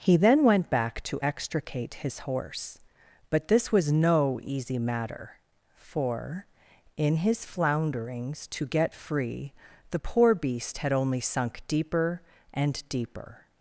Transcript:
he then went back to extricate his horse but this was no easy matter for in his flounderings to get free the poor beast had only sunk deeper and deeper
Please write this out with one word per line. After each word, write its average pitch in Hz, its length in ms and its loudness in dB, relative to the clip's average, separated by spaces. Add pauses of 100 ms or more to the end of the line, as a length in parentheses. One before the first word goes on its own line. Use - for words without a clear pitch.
he 180 140 8
then 233 260 6
went 208 280 4
back 113 320 -2
to - 160 -6
extricate - 760 -6
his - 240 -6
horse - 600 -6 (520)
but 156 180 0
this 233 240 4
was 165 180 4
no 151 540 4
easy 131 340 -4
matter 117 520 -4 (460)
for 127 720 -4 (500)
in 151 200 2
his 214 280 0
flounderings 143 1040 -2
to - 140 -6
get 156 300 0
free 131 640 -6 (340)
the 170 100 -4
poor 233 360 4
beast 123 420 -4
had 143 160 -2
only 131 260 0
sunk 123 480 -4
deeper 165 540 0 (320)
and 139 360 -2
deeper - 580 -8 (140)